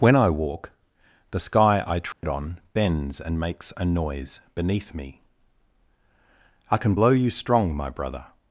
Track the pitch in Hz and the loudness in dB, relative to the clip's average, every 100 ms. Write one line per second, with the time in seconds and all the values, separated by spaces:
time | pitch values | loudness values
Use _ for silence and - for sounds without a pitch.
0 | 117 139 101 78 76 71 - _ _ _ | 6 6 4 2 -4 -6 -14 _ _ _
1 | _ _ _ 92 - 110 107 101 - 87 | _ _ _ -4 0 4 4 4 0 -4
2 | - - 82 71 73 87 _ 110 101 78 | -6 -8 -6 -4 -6 -12 _ -2 0 0
3 | 69 69 82 82 82 85 - - 90 85 | -2 -8 -6 -4 -4 -6 -8 -4 -2 0
4 | 78 69 67 - _ - 87 101 - 76 | -2 -6 -10 -12 _ -6 -2 -2 -6 -14
5 | 67 - _ _ _ _ _ _ _ _ | -14 -18 _ _ _ _ _ _ _ _
6 | _ _ _ _ _ _ _ 107 113 95 | _ _ _ _ _ _ _ 0 2 4
7 | 117 131 123 - - 120 92 73 69 65 | 4 4 2 0 2 2 2 -2 -6 -6
8 | 67 65 - _ _ | -8 -8 -14 _ _